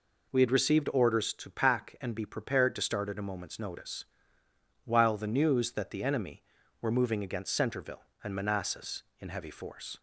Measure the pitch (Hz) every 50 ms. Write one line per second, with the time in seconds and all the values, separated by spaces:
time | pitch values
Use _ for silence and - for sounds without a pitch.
0 | _ _ _ _ _ _ - 131 127 113 127 135 - - 156 156 147 139 - 135
1 | 123 120 110 113 104 - - - - - _ - - 131 123 113 - - - -
2 | - 120 110 107 107 - - 113 101 - 139 135 127 127 - - - - - 104
3 | 101 98 98 101 101 98 95 90 90 85 - - 110 95 87 - - - - -
4 | - _ _ _ _ _ _ _ _ _ _ _ _ _ _ _ _ - 113 117
5 | 117 113 110 101 107 104 110 135 156 160 139 123 117 - - 110 98 - - 95
6 | 107 135 147 127 98 78 - - _ _ _ _ _ _ _ _ - 113 117 127
7 | 123 110 110 104 101 92 98 92 98 - - - 139 117 - 95 80 - 71 -
8 | - _ _ _ - 107 98 95 98 104 107 101 101 - - - - - - -
9 | _ _ _ _ 101 90 87 95 80 78 - - 95 85 - - - - - -